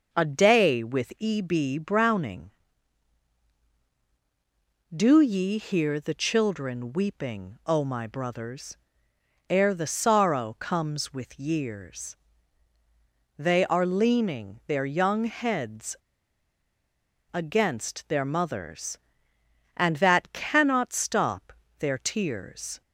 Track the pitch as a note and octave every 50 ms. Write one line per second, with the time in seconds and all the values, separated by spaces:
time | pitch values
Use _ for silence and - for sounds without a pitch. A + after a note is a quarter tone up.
0 | _ _ _ - E3 D3+ C#3 - G3 G#3 A#3+ A#3 G3+ E3 B2+ A#2 A2+ A2+ C3 C#3+
1 | C#3+ - - _ G#3+ A3 G#3+ G#3+ F#3+ D#3+ F3+ D#3+ C#3+ C3+ C3 D#3 D#3 - G3+ G#3+
2 | A3+ A#3 A3 G3 D3+ A2 F#2 F2+ - - _ _ _ _ _ _ _ _ _ _
3 | _ _ _ _ _ _ _ _ _ _ _ _ _ _ _ _ _ _ _ _
4 | _ _ _ _ _ _ _ _ _ _ _ _ _ _ _ _ _ _ E3+ D#3
5 | G3 A#3+ D4 D#4+ D#4 B3 G3 F#3+ F#3 F#3+ G#3 A3 - - - E3+ D#3 D3+ D3 D3+
6 | - - D3+ - - - - A3+ A3 G#3 F3 C#3+ C#3 C3 B2 B2 B2 A#2+ B2 F3+
7 | G3+ G3+ - _ D3 B2+ A2 G2 F#2 F#2 A2 - _ - E3 D3+ C#3+ C3+ B2+ A#2+
8 | A2+ G#2+ - C3+ C3 B2 A#2 A#2+ A2+ A#2 B2+ C#3+ - - - _ _ _ _ _
9 | _ _ _ _ _ _ _ _ _ _ F3 F#3+ G3 G3+ G3 E3+ D#3+ - - -
10 | - A#3 G#3+ G#3+ G3+ F3+ D3+ B2+ A#2 G#2+ - _ - - F#3 E3+ D#3 D3+ D3+ D3
11 | - - - C3+ A#2+ _ - - C#3 D3+ E3 D#3 C#3 A#2+ G#2+ G2+ F#2+ E2 - -
12 | - - - _ _ _ _ _ _ _ _ _ _ _ _ _ _ _ _ _
13 | _ _ _ _ _ _ _ - C#3+ F3 F3 F3+ F#3 - E3 F3+ F3+ F3+ F3+ G3
14 | A3 A#3+ A#3+ A#3+ A3+ G3 C#3+ A#2 G#2 G2 G2+ - _ - D3+ C#3 C3+ C#3 C#3+ E3+
15 | F#3 G3 G#3 A3 A3+ A3+ - - A#3 A#3+ G#3+ D#3+ B2 G#2+ A2 A2 - - - _
16 | _ _ _ _ _ _ _ _ _ _ _ _ _ _ _ _ _ _ _ _
17 | _ _ _ _ _ _ - F3 E3 D3+ - A3 A3 F3+ B2+ A2 - - - -
18 | - _ D#3+ C#3+ C3+ C#3 D3 F3 F3+ D3+ B2+ G2+ E2+ D2 - - - - - _
19 | _ _ _ _ _ _ _ _ _ _ _ _ _ _ _ - F3 E3+ D#3+ C#3+
20 | G3 F#3 F3+ F3 - _ - - - - - D4+ D4+ C#4 C4 B3+ B3 _ - -
21 | - - - G#3+ E3 B2 G2 G2 _ - - _ _ _ _ _ D#3 C#3+ C3+ B2+
22 | _ - - A3 G3+ D#3+ A#2 G2 F2+ - - - - - - - _ _